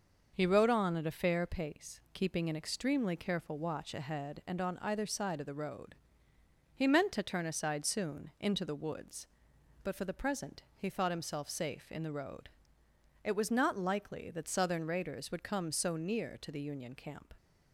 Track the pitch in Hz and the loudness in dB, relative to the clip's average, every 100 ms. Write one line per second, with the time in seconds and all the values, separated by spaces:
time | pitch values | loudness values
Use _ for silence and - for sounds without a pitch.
0 | _ _ _ - 180 202 226 233 190 170 | _ _ _ 0 6 8 8 6 4 2
1 | 156 - 180 170 175 - 151 - - - | 0 2 2 4 0 -2 -4 -6 -14 -16
2 | - - 185 180 165 156 - - 254 285 | -18 -2 0 2 0 -2 -4 -2 2 2
3 | 214 170 - 175 - 151 165 151 - - | 2 0 0 -2 -2 -4 -2 -2 -4 -6
4 | 135 151 143 147 - 180 180 180 208 214 | -4 -4 -4 -8 -6 -2 -2 -2 -2 -2
5 | 214 - 202 151 143 143 147 110 - - | -2 -2 -2 -2 -4 -4 -6 -6 -12 -18
6 | _ _ - _ - _ _ - 269 294 | _ _ -20 _ -20 _ _ 2 6 8
7 | 392 - 190 185 165 156 156 151 - - | 6 0 -2 -2 0 0 0 0 0 0
8 | 170 147 160 - 202 196 160 147 156 - | -2 -4 -12 -2 0 0 0 -2 -4 -4
9 | - - - _ - - - - 196 185 | -10 -14 -16 _ -20 -20 -20 -6 -4 -2
10 | 185 185 269 285 139 - - - 196 - | -4 0 0 0 -4 -12 -20 -6 -4 2
11 | 180 170 - 151 147 - 160 - - - | 2 2 -2 -4 -4 -2 -2 -2 -8 -4
12 | 160 143 135 - - - - _ _ _ | -2 -2 -6 -8 -14 -20 -20 _ _ _
13 | _ _ 208 196 220 233 311 202 180 202 | _ _ 0 0 4 4 4 2 0 0
14 | - - - 170 - - 180 170 160 175 | -2 -10 -6 -6 -2 2 2 2 0 -2
15 | 170 135 - 170 - 202 165 - 180 160 | -2 -6 -6 -6 -4 -2 0 0 0 0
16 | 170 226 147 - - 143 143 143 120 135 | 0 -2 -2 -8 -8 -6 -6 -6 -10 -10
17 | 147 143 - - _ _ _ | -10 -12 -14 -20 _ _ _